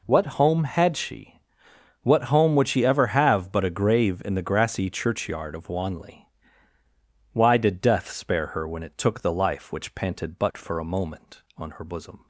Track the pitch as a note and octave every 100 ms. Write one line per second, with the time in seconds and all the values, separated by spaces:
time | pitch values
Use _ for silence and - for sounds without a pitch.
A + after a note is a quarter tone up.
0 | - C#3+ E3+ - D3 E3 C#3+ - F3+ D3+
1 | - A1 - _ _ _ _ _ _ _
2 | A#2+ D3+ A2+ D3+ D#3+ C#3+ C#3 C3+ B2 C3+
3 | A#2+ A#2+ D3 G#2 F2+ G2+ F#2 F2 G2+ A#2
4 | A2 F#2 G#2 F#2+ E2 G2+ A#2 - F#2+ -
5 | A#2 A2+ - D#2 D#2 D#2+ E2 F2+ F#2+ E2+
6 | - - _ _ _ _ _ _ _ _
7 | _ _ _ A2+ A2+ A#2+ A2 F#2 B2 G2+
8 | - - - F2 D#2 E2 D#2+ E2 E2 -
9 | A#2+ - F2+ E2+ F#2+ C#2+ - D2+ - -
10 | F#2+ - D#2+ E2+ G#2+ - - E2 E2 F#2+
11 | E2+ - _ - _ - D#2+ - E2 E2+
12 | - -